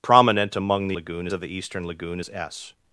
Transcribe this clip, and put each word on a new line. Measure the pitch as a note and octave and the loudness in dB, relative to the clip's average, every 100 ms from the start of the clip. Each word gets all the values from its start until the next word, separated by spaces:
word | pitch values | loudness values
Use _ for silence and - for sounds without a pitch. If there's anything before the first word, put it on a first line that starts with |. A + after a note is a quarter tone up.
Prominent | - B2 A#2+ G#2 G2+ | 8 8 8 4 0
among | G2 G2 G2+ F#2+ | -2 0 0 0
the | |
lagoon | F2+ D#2+ E2+ F2 | -6 -6 -8 -6
of | F#2 | -6
the | E2+ | -8
eastern | F#2 - F#2+ F2 | -10 -10 -10 -10
lagoon | E2 E2+ F2 | -10 -8 -8
is | F2 | -8
S. | G2 D#2+ - - _ _ | -10 -12 -12 -18 _ _